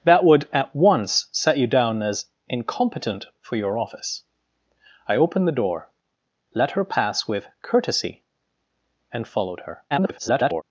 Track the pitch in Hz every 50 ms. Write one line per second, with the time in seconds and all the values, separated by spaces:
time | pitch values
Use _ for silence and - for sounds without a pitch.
0 | _ 170 170 175 180 165 151 147 - - - 139 135 - - 139 165 202 185 123
1 | 104 92 - - - _ - - - 156 143 143 127 113 135 131 120 113 113 110
2 | 107 104 101 - - _ _ _ _ _ 123 123 117 - - - 254 233 - 156
3 | - 117 98 98 - - _ _ _ - 127 110 101 98 101 117 - - - -
4 | - - - - _ _ _ _ _ _ _ _ _ _ _ _ _ _ - _
5 | _ - 104 120 160 170 - 190 185 175 147 120 107 92 87 80 - _ _ _
6 | _ _ _ _ _ _ _ _ _ _ _ 110 - - - 196 190 - - -
7 | 110 104 104 - - - 107 101 - - _ _ - - - 247 247 - - -
8 | - - - _ _ _ _ _ _ _ _ _ _ _ _ _ _ _ _ _
9 | _ _ - 120 110 - - 110 98 92 90 - - - 82 - _ _ 147 175
10 | 190 - - - - - - 135 127 - 127 80 - _